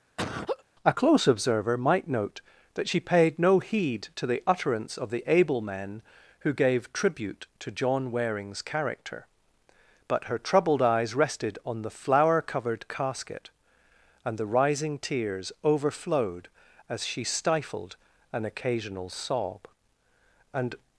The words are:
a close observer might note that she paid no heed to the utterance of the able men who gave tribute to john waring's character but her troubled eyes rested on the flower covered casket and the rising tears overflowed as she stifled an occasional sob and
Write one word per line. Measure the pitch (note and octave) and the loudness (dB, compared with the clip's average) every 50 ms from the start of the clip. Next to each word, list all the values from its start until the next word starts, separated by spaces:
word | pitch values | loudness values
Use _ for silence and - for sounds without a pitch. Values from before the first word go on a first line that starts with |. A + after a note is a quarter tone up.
| _ _ _ - - - - - - - C5+ - _ _ _ _ _ | _ _ _ -8 -6 -6 -6 -8 -4 -4 -6 -6 _ _ _ _ _
a | D#3+ | 2
close | - - - D4+ D#4+ - - | 2 4 4 6 6 6 6
observer | D3+ B2 G2+ - C3 A2+ G#2+ G2 A#2 A#2+ | 4 4 4 2 2 2 2 2 0 -2
might | B2 B2 C#3+ F3 F#3+ - | 2 2 2 2 2 0
note | E3+ C3+ A2+ G#2 - _ - _ _ _ _ _ _ _ | -2 -2 -2 -2 -4 _ -14 _ _ _ _ _ _ _
that | - E3 - | -6 -4 -2
she | - E3+ | -2 -2
paid | - - F3 F3 E3 D#3+ D#3 - | 0 4 6 6 6 4 4 2
no | E3+ F#3 G3 F3+ | 4 4 4 4
heed | - - - G#3+ F3+ C#3 A#2 G#2 - - _ | 2 0 -2 0 0 0 -2 -4 -8 -12 _
to | - - | -6 -2
the | A#2+ A#2+ - _ | -2 -2 0 _
utterance | - F#3 F#3 - D3+ A#2+ G#2+ A2 - - | 0 0 2 0 0 0 0 -2 -8 -8
of | - C3 G#2 | -8 -6 -4
the | A#2 A#2+ - | -4 -6 0
able | D3 D#3 F3 F3+ D#3 C#3+ A#2+ | 4 4 4 4 4 2 -2
men | G#2+ G#2 F#2+ F#2+ G2 G2 G#2 A2 _ - - - - - _ _ | -2 -4 -6 -6 -8 -8 -10 -14 _ -20 -20 -20 -20 -20 _ _
who | - D#3+ C3+ | -2 -2 2
gave | - C#3 B2+ B2+ A#2+ - - - | 4 4 4 4 2 -2 -4 -6
tribute | - - F#3+ D#3+ - A2+ F#2+ - _ - _ _ _ | 0 0 0 -2 -2 -8 -8 -8 _ -18 _ _ _
to | - B2+ | -14 -12
john | G2+ - C3+ B2+ C3 C3+ C3 B2+ | -6 -2 0 0 0 0 -2 -4
waring's | A2+ A#2+ A#2+ A2+ G#2+ G#2 G2+ G2+ G2 - | -2 -2 -2 -2 -2 -4 -6 -8 -12 -12
character | - - - D#3 D3 B2 - _ _ - - - - _ _ _ _ _ _ _ _ _ _ _ _ _ _ _ _ | -12 -6 -4 -4 -4 -4 -6 _ _ -14 -14 -14 -14 _ _ _ _ _ _ _ _ _ _ _ _ _ _ _ _
but | _ B2+ A#2+ - | _ -2 -2 0
her | - B2 | -4 -6
troubled | A2+ - - - G3 F3+ E3+ D3+ B2+ C3 | -4 -2 4 4 4 6 4 4 4 4
eyes | A#2+ A2+ A2+ A#2 A2 A2+ | 4 4 2 0 0 2
rested | C3 D3+ D3 - - - A2 G2 - _ | 0 0 0 0 -4 -6 -6 -6 -6 _
on | C3 A#2 A2+ | -8 -6 -6
the | G#2+ A2 | -8 -8
flower | - - - C#3+ C3 C#3+ D#3 D#3+ E3 D#3+ | -10 -8 0 2 4 6 6 4 4 2
covered | - - - C#3 A2+ A#2+ A2+ A2 - | 0 -2 -6 -4 -2 -2 -4 -4 -8
casket | _ - - C#3 C3 B2 - - - - - _ - _ _ _ _ _ _ _ _ _ _ _ _ _ _ _ | _ -6 -4 -4 -4 -4 -8 -10 -12 -12 -14 _ -18 _ _ _ _ _ _ _ _ _ _ _ _ _ _ _
and | B2 A2+ | -6 -4
the | G#2+ A2+ | -2 -2
rising | G#2 A2 B2 C3+ C#3+ D3 C3+ D#3 D#3 D3 C#3 | 2 4 4 4 4 2 0 -2 -6 -6 -6
tears | - - D3 B2+ A2+ G#2 F#2+ F#2 F#2 - - _ - | -6 -4 -2 -2 -2 -2 -4 -6 -8 -10 -14 _ 2
overflowed | D3+ D3+ D3 C#3 D3 - - - F3+ D#3+ C#3+ A#2 F#2+ F2 F2+ F2+ - _ _ _ _ _ - _ _ | 2 2 4 2 -2 -2 -2 -4 0 0 0 0 0 -4 -8 -14 -18 _ _ _ _ _ -20 _ _
as | B2 A2+ - | -8 -6 -6
she | - - C3 A#2 | -6 -6 -6 -6
stifled | - - - - F3 D#3+ D#3+ - - - G2 F#2+ F#2+ - _ _ _ _ _ _ _ - | -4 -6 -2 0 0 0 0 -2 -6 -10 -10 -10 -12 -16 _ _ _ _ _ _ _ -6
an | A#2+ A2 | -4 -4
occasional | G#2 _ - - B2+ A#2+ A#2 A2 G#2+ G2 F#2 F#2 F#2 | -4 _ -4 -2 -2 -2 -2 -4 -6 -8 -8 -8 -10
sob | - - - - C#3 B2 G#2 F2+ F#2+ G2+ - - _ _ _ _ _ _ _ _ _ _ _ _ _ _ _ _ - | -10 -12 -6 -4 -2 -2 -2 -4 -8 -12 -18 -20 _ _ _ _ _ _ _ _ _ _ _ _ _ _ _ _ -4
and | C3+ B2+ A#2+ A2+ - _ _ _ | -4 -4 -4 -6 -10 _ _ _